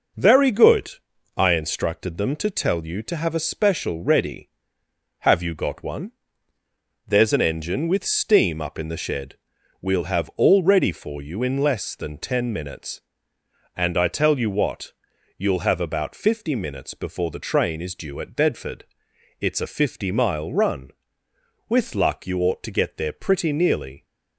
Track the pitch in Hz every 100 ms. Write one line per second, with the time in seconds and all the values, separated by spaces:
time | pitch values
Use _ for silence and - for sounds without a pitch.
0 | _ - 151 262 269 202 196 76 - -
1 | _ _ _ - 92 85 78 - 87 85
2 | 90 82 107 151 214 - 131 85 80 90
3 | - 160 165 160 - - 208 185 - 82
4 | 104 151 85 52 - _ _ _ _ _
5 | _ _ 135 92 85 78 76 71 78 87
6 | 202 _ _ _ _ _ _ _ _ _
7 | - 104 110 139 85 80 80 101 165 196
8 | - - - 202 98 78 76 - 78 80
9 | - 71 67 - _ _ _ _ 95 95
10 | 85 90 82 - 127 196 170 196 127 -
11 | 82 73 71 92 127 135 143 120 - -
12 | 76 73 - 127 123 98 71 67 - -
13 | _ _ _ _ _ _ _ - 87 87
14 | 87 - 151 143 110 98 87 60 - _
15 | _ _ _ _ 98 92 98 87 85 78
16 | 76 - 214 226 - 127 82 69 - -
17 | 85 - 85 76 - 151 104 78 90 -
18 | 73 71 78 - 156 - 76 62 - _
19 | _ _ _ _ 98 - - - 147 -
20 | 95 107 113 78 80 151 208 73 65 _
21 | _ _ _ _ _ _ _ 247 - 101
22 | 80 - 92 90 90 - - 98 87 -
23 | 78 - - 190 160 147 175 90 67 67
24 | _ _ _